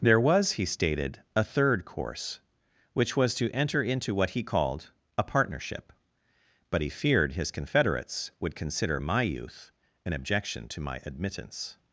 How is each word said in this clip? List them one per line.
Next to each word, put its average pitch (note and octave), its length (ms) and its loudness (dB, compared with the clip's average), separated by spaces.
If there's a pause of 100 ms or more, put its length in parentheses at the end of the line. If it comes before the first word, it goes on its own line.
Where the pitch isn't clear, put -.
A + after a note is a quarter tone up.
There A2+ 180 8
was, F3 340 4
he F#2+ 120 0
stated, D2 540 -2 (160)
a A2 80 4
third C3 420 0
course, - 540 -8 (540)
which A#2+ 220 0
was B2+ 200 2
to A#2 160 0
enter C#3+ 320 0
into B2 320 -2
what F#2+ 160 2
he A#2+ 100 -4
called D2+ 480 0 (260)
a G#2+ 80 2
partnership; - 680 -2 (800)
but D#2+ 100 2
he D2 80 0
feared F2+ 440 4
his D#2+ 180 -2
confederates D2+ 880 0
would E2+ 160 -4
consider D2+ 440 -2
my E2 260 0
youth B1+ 500 -6 (320)
an F2 80 -2
objection C#2 560 -4
to - 100 -10
my C2+ 260 -6
admittance. C#2+ 760 -8 (140)